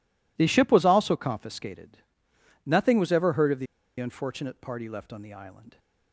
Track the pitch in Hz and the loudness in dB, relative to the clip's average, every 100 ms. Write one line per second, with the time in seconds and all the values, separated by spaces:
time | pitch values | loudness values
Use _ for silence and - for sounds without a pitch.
0 | _ _ _ - 165 - - 165 180 196 | _ _ _ -2 2 4 6 6 6 4
1 | - 165 139 110 110 - 107 90 - _ | 2 -4 -4 -8 -10 -12 -12 -14 -20 _
2 | _ _ _ _ _ _ - 170 254 233 | _ _ _ _ _ _ 0 2 4 2
3 | 170 170 180 135 147 135 131 _ _ - | 2 2 2 2 0 0 -8 _ _ -10
4 | 123 - 135 - 135 - - 120 113 107 | -10 -8 -10 -8 -10 -10 -12 -10 -10 -12
5 | - 110 107 101 98 98 113 _ _ _ | -12 -16 -16 -16 -18 -20 -20 _ _ _
6 | _ | _